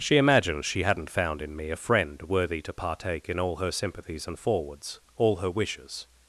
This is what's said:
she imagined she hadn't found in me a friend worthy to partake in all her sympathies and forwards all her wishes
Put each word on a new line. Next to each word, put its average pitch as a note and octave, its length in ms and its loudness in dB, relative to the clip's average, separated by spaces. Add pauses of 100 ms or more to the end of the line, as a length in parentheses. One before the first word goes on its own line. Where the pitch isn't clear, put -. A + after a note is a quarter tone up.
she - 160 4
imagined G#2+ 480 4
she - 160 -2
hadn't E2+ 300 0
found D#2+ 320 0
in D2+ 120 -8
me D#2 160 -6
a D#2+ 60 -2
friend E2 460 0
worthy E2+ 400 0
to F2 100 -10
partake E2+ 560 -6
in F2 100 -2
all F2+ 200 -2
her F2+ 120 -2
sympathies - 560 -6
and E2+ 140 -8
forwards D#2 640 -4 (140)
all A2 200 4
her F#2 140 -2
wishes - 580 -6 (200)